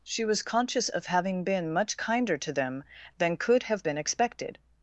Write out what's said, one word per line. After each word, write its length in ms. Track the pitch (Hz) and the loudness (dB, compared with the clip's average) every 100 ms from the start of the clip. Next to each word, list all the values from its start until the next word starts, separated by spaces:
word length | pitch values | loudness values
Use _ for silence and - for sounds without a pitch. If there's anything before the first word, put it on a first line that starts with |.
She 220 | - - | -6 -4
was 160 | 214 208 | 0 0
conscious 480 | - 226 247 262 - | 2 0 2 0 0
of 160 | 175 | -2
having 380 | - 180 185 185 | 2 2 2 -2
been 280 | 180 190 165 | 0 0 2
much 240 | 165 214 | 0 0
kinder 400 | - - 233 233 151 | -2 0 0 2 0
to 120 | - | 0
them 320 | 139 131 131 - - - _ | -2 -2 -4 -10 -20 -20 _
than 180 | 170 170 | 0 0
could 260 | - 247 | 4 2
have 220 | - 208 | 4 0
been 160 | 156 147 | 0 -2
expected. 580 | 151 - 240 - - - _ _ | -4 0 -2 -2 -10 -12 _ _